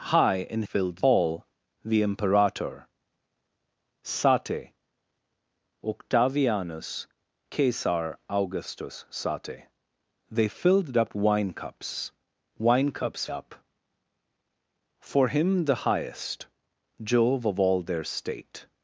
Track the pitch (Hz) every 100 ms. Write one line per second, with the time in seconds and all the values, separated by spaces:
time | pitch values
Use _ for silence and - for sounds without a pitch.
0 | - 165 123 95 - 113 104 101 92 85
1 | 139 110 82 82 _ _ _ _ 113 110
2 | 104 98 101 101 101 - 76 69 - _
3 | _ _ _ _ _ _ _ _ _ _
4 | - - 139 127 - 82 64 _ _ _
5 | _ _ _ _ _ _ _ _ 113 107
6 | - 120 131 139 131 107 87 80 - -
7 | - _ _ _ _ - 135 117 98 87
8 | 82 76 - 101 95 90 - - 73 -
9 | - - - 76 - 65 - _ _ _
10 | _ _ _ 110 107 - 175 196 156 117
11 | 113 104 104 104 101 - 76 _ - -
12 | - _ _ _ _ _ 113 123 143 -
13 | 123 - - 69 _ - _ _ _ _
14 | _ _ _ _ _ _ _ _ _ _
15 | - 143 127 147 180 190 143 120 117 95
16 | 65 - - - - _ _ _ _ _
17 | 107 120 117 131 113 95 95 92 87 85
18 | 76 - - 60 - - - _